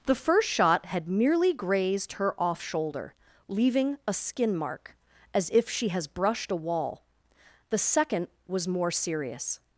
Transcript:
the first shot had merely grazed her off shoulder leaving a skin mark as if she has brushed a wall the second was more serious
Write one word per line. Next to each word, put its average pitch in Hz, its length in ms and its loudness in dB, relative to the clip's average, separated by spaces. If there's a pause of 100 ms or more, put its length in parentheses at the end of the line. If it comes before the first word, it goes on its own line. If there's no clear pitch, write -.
the 262 100 4
first 392 340 2
shot 175 380 4
had 175 200 -4
merely 302 460 2
grazed 190 600 0
her 196 280 0
off 170 220 -2
shoulder 151 540 -6 (340)
leaving 262 480 2 (100)
a 202 60 0
skin 220 420 -2
mark 151 400 -6 (400)
as 190 160 0
if - 180 4
she 233 200 -2
has 170 180 -2
brushed 208 440 -2
a 190 40 2
wall 160 480 -4 (680)
the 180 80 0
second 202 500 0 (180)
was 180 200 -2
more 175 240 0
serious 151 680 -4 (180)